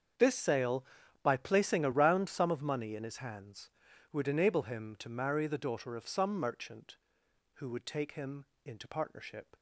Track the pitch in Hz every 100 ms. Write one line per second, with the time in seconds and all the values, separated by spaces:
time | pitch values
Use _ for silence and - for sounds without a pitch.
0 | _ _ 262 - - 139 123 131 - -
1 | - _ 147 135 - 196 202 185 143 127
2 | 151 185 196 - 175 156 143 131 110 107
3 | 113 - 127 104 101 101 - _ _ -
4 | _ 151 139 147 196 180 101 113 107 107
5 | 120 117 135 151 151 143 139 117 131 117
6 | - - 196 202 123 - - 110 - -
7 | _ _ _ _ _ - 135 120 - 151
8 | 147 156 139 143 139 _ - 110 - 156
9 | 156 - - 107 - -